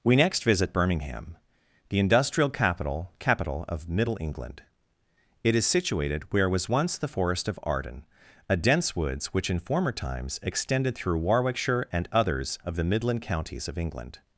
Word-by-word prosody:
We 120 +2 +6
next 160 +8 +5
visit 100 -6 +3
Birmingham, 85 -4 -2 0.5
the 100 - +1
industrial 130 - +4
capital 90 - -1
capital - - 0
of 85 -1 -7
middle 110 +6 0
England. 80 -2 -9 0.8
It 115 0 +4
is 115 - +4
situated 75 - 0
where 95 -2 +4
was 90 +2 -1
once 150 +9 +2
the 150 - -5
forest 90 -4 -1
of - - -5
Arden, 65 +5 -4 0.4
a 95 - +3
dense 135 - +3
woods 75 -4 -3
which 95 0 0
in 90 -2 0
former 85 - -1
times 65 +1 -6
extended 130 -2 0
through 90 -8 -1
Warwickshire 125 +7 +1
and 85 0 -2
others 90 - +1
of 85 - -5
the 85 0 -1
Midland 115 +6 0
Counties 85 -8 -5
of - - -8
England. 75 -7 -7
95 Hz, 165 wpm, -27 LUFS, 80-120 Hz, 0.8 s, We